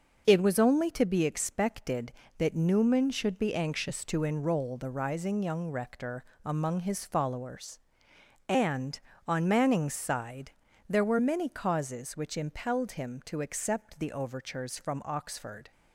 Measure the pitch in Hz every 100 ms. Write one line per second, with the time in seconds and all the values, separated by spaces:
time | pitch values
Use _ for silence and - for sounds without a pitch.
0 | _ _ - 190 196 190 226 294 330 -
1 | 202 185 151 - - - 214 - - 123
2 | 120 - - - 160 160 165 196 233 254
3 | 269 247 214 185 214 - 160 147 - -
4 | - 160 151 151 147 165 127 123 131 131
5 | 135 165 185 208 185 160 170 135 120 -
6 | 127 123 - _ 151 151 160 180 180 196
7 | - 170 135 127 127 123 - - _ _
8 | _ - - _ - 269 190 131 131 -
9 | - - - 165 175 220 262 208 147 -
10 | - 131 117 131 139 _ _ _ - 208
11 | 208 233 247 330 320 - 190 165 131 123
12 | 131 - 151 165 151 - 247 247 247 -
13 | 123 247 - 156 143 - - 220 _ -
14 | 156 139 131 131 - 131 127 - - 143
15 | 143 147 - - 113 104 - _ _